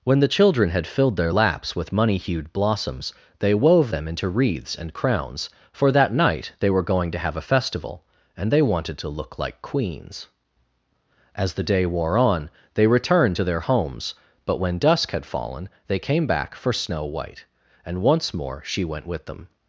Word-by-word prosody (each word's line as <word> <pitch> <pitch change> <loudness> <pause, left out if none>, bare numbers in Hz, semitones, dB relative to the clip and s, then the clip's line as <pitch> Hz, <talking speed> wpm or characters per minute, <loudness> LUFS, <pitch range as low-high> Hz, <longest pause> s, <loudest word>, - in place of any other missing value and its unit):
When 130 +2 +4
the 140 - +6
children 175 - +5
had 85 -2 -1
filled 135 -2 +2
their 85 -2 0
laps 110 +5 +1
with - - -5
money 105 -1 +2
hued 80 -4 -6
blossoms, 100 -10 -2 0.3
they 100 0 +3
wove 155 +3 +6
them 80 -7 -4
into 85 +4 -4
wreaths 110 - 0
and 80 -1 -10
crowns, - - -2 0.2
for 140 0 +3
that 135 -1 +5
night - - +1
they 100 - +3
were 95 -1 +3
going 90 -1 0
to 85 - -4
have 85 -3 -3
a 80 - -8
festival, 135 -2 -1 0.3
and 100 +5 -3
they 150 - +5
wanted 80 - 0
to - - -6
look 75 +1 -9
like - - -6
queens. - - -6 1.1
As 95 -4 -2
the - - -3
day 95 -3 +2
wore 85 +3 0
on 95 -11 +2 0.2
they 110 - +5
returned 125 - +4
to 100 - 0
their 85 -2 -1
homes, 95 - -1 0.3
but - - -1
when 90 -1 -2
dusk 165 +2 +3
had - - -4
fallen 65 +10 -7 0.2
they 95 -2 -1
came 155 +2 0
back 75 - -2
for - - -1
Snow 75 - -3
white, 75 - -8 0.4
and 90 +2 -5
once 155 +6 +3
more 70 -1 -7
she 95 - -2
went 75 -3 -7
with - - -7
them. - - -13
95 Hz, 190 wpm, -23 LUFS, 85-125 Hz, 1.1 s, the